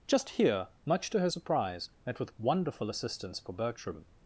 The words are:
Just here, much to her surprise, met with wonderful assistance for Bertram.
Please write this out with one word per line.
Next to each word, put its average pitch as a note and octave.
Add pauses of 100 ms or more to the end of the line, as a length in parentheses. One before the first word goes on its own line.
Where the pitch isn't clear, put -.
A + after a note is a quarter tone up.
Just -
here, G#2+ (180)
much E3+
to G#3+
her F3+
surprise, B2+ (160)
met B2
with -
wonderful C3+
assistance G2+
for -
Bertram. F#2 (200)